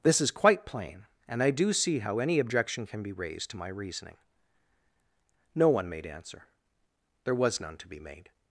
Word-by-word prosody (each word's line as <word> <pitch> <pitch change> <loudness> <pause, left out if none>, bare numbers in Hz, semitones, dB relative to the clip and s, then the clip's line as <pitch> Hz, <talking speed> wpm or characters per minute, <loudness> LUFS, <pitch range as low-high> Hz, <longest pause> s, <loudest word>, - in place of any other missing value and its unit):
This 160 +1 +7
is 145 -5 +2
quite - - +5
plain, 95 +4 -11 0.2
and 120 +2 -2
I 140 - +5
do 180 +9 +1
see 180 -7 +2
how 100 -2 -4
any 155 +6 +2
objection 120 -2 -1
can 105 +1 -10
be 100 - -8
raised 95 -1 -8
to - - -12
my 85 - -9
reasoning." 95 -1 -10 1.4
No 165 0 +6
one 95 -11 +2
made 80 -2 -10
answer: - - -15 0.8
there 125 - 0
was 125 -2 +1
none 80 0 -12
to - - -15
be 75 - -15
made. 75 -2 -18
115 Hz, 190 wpm, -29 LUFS, 95-145 Hz, 1.4 s, This